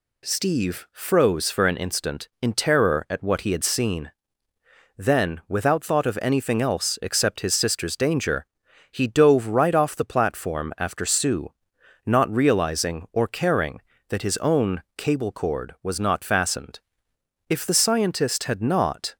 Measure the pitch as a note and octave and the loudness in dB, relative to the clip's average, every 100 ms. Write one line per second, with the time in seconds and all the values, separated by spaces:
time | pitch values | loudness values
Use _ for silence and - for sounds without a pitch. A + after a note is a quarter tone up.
0 | _ _ - - G3 D3+ F#2 F2+ - - | _ _ -8 -4 0 0 0 -4 -12 -14
1 | - F3+ B2 E2 - - F#2+ F2 F2+ - | 2 6 6 4 -2 2 2 0 -4 -4
2 | D#2 D2 - _ A#2+ A2 - D3+ G2 D#2 | -6 -8 -12 _ -4 -2 2 4 4 2
3 | - G2 F#2+ F#2+ G#2 E2+ - - A#2 E2+ | -2 -6 -2 0 0 -2 -2 -2 -2 -2
4 | C#2+ _ _ _ _ _ _ _ _ - | -8 _ _ _ _ _ _ _ _ -4
5 | G2+ C#3+ F2+ E2 _ G2+ C3+ D#3+ - D3+ | 2 2 2 -4 _ 0 2 0 0 0
6 | C3 G#2+ B2+ C3+ - A2+ C3 F2 - - | 0 -2 0 0 0 0 0 -2 -4 -4
7 | - - A2+ - F#2+ - A2 - E2 - | -4 0 -2 -2 -4 0 0 -2 -6 -2
8 | C#3 D#3 - C#2 - _ _ _ _ - | 0 0 -2 -4 -6 _ _ _ _ -4
9 | B2+ D3 D3+ C3+ A2 A2+ D#3+ E3 D3+ - | 0 6 8 6 2 0 2 2 0 -2
10 | - B2+ A2 - F#2 D#2 D#2 - F2 - | -2 0 0 -2 -6 -4 -6 -6 -8 -4
11 | F2 - C#3+ F#2+ - _ _ _ _ _ | -2 0 0 -2 -4 _ _ _ _ _
12 | - B2 - A2 C#3+ G2+ E2 D#2+ F2 E2 | 0 2 2 2 2 2 0 -2 -4 -6
13 | - A2 A2+ - F3 C3+ D#2 - _ _ | -4 -2 -2 -2 0 0 -2 -6 _ _
14 | _ G2+ G#2 - D3 D#3+ G#2 F#2 _ - | _ -4 -4 -2 2 2 2 -2 _ -6
15 | - D3 A2 - E2+ C#2+ B1+ - F#2+ F2+ | -2 -2 -4 -4 -4 -4 -8 -10 -8 -2
16 | G#2 F#2 - G2 F2 - C#2 - _ _ | 0 -2 0 0 0 -4 -10 -20 _ _
17 | _ _ _ _ _ D#3+ - F3 - A#3 | _ _ _ _ _ -4 0 0 2 2
18 | G3 - C3+ - - G#2 A#2 F3+ F2 - | 0 0 -2 -2 -4 -2 0 2 0 -2
19 | - | -10